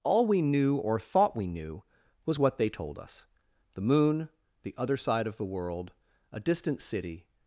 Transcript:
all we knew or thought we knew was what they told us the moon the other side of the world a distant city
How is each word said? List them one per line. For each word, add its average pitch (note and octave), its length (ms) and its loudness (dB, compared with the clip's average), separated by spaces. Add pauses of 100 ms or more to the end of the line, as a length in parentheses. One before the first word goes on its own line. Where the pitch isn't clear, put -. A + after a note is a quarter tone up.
all G#3+ 220 2
we G3+ 160 4
knew C#3+ 360 2
or A2 220 0
thought G3 360 2
we G#2 100 -2
knew D#2+ 380 -8 (420)
was D#3+ 140 -2
what C3+ 200 2
they A2 120 2
told D2 280 -8
us - 280 -18 (480)
the F#2+ 80 -8
moon D3+ 480 2 (320)
the - 140 -10
other B2+ 200 0
side A2+ 300 0
of G#2+ 100 -6
the A2 80 -6
world F2+ 480 -6 (400)
a G#2+ 80 -10
distant D#3+ 420 -2
city F2 460 -6 (200)